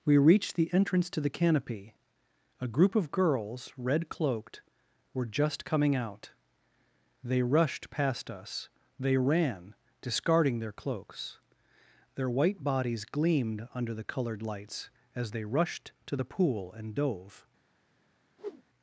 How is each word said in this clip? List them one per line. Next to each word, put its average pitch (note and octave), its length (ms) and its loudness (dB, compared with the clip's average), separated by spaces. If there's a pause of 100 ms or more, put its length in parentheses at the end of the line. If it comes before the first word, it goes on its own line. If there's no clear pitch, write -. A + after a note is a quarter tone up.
We D3 140 6
reached D#3+ 380 6
the D#3+ 180 2
entrance F#3 380 2
to D#3 100 -4
the C#3+ 80 0
canopy. B2 640 0 (640)
A B2+ 80 -4
group C#3 280 4
of F3+ 160 0
girls, B2+ 680 -2
red C3+ 320 0
cloaked, B2+ 520 -4 (520)
were B2 140 -2
just D3 360 0
coming D3 320 2
out. A2+ 360 -8 (920)
They B2+ 200 2
rushed C#3 480 2
past C#3 400 -2
us. G2 360 -12 (320)
They C3+ 180 2
ran, B2+ 580 0 (260)
discarding C#3+ 560 2
their A2+ 140 -4
cloaks. - 640 -8 (800)
Their C3 160 0
white D3 340 2
bodies B2 400 0
gleamed B2 680 0
under A#2+ 180 -2
the G#2+ 120 -6
colored A#2 380 -4
lights G#2 460 -8 (260)
as A#2+ 180 -4
they A2 120 -4
rushed C3+ 480 -2 (140)
to D3 100 -4
the C3 120 -4
pool A2 480 -2
and A2 200 -10
dove. G#2+ 540 -4 (1400)